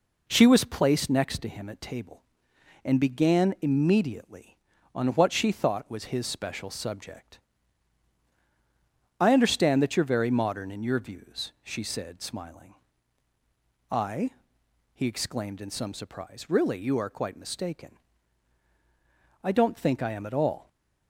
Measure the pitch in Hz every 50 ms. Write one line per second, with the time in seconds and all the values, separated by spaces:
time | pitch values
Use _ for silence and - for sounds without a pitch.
0 | _ _ _ _ _ _ - - 226 240 262 - - - - - - 139 147 147
1 | - - 135 135 135 - - - - 110 - - 98 101 107 _ - - 135 120
2 | 104 - - _ _ _ _ _ _ _ _ _ _ _ - _ _ 131 131 131
3 | 139 131 127 131 156 160 170 175 185 196 190 _ - 143 139 139 147 165 196 220
4 | 185 139 104 - - _ 107 90 - _ _ _ _ _ _ _ _ _ _ 127
5 | 127 127 120 156 170 185 - - - 220 190 - - 127 104 104 - _ 113 107
6 | - - - 123 120 - - _ 104 92 85 - - 98 - - - 113 104 98
7 | - - 82 - _ _ - _ _ _ _ _ _ _ _ _ _ _ _ _
8 | _ _ _ _ _ _ _ _ _ _ _ _ _ _ _ _ _ _ _ _
9 | _ _ _ _ 175 214 262 269 240 - - - 180 151 135 135 143 139 - 185
10 | 156 135 127 117 117 120 123 120 113 104 101 98 95 95 101 101 110 120 131 127
11 | 107 - 95 85 - - - - - - _ _ _ - - 123 104 - - -
12 | 87 85 87 - - - - 101 87 82 80 - - 95 - _ _ _ _ _
13 | _ _ _ _ _ _ _ _ _ _ _ _ _ _ _ _ _ _ - 120
14 | 104 98 107 143 220 254 _ _ _ _ _ _ _ _ _ _ _ _ _ _
15 | 139 120 107 - - - - 120 104 101 98 95 104 98 - - 117 101 104 -
16 | 104 _ - 98 95 - 101 117 - - 160 240 349 247 117 90 98 127 139 120
17 | 104 98 _ - 113 98 92 90 95 - - - 185 175 160 - - - _ _
18 | _ _ _ _ _ _ _ _ _ _ _ _ _ _ _ _ _ _ _ _
19 | _ _ _ _ _ _ _ _ - 190 190 240 233 226 - - - 156 131 -
20 | 127 113 110 104 101 107 123 139 156 127 - - - _ _ _ _ _ _ _
21 | _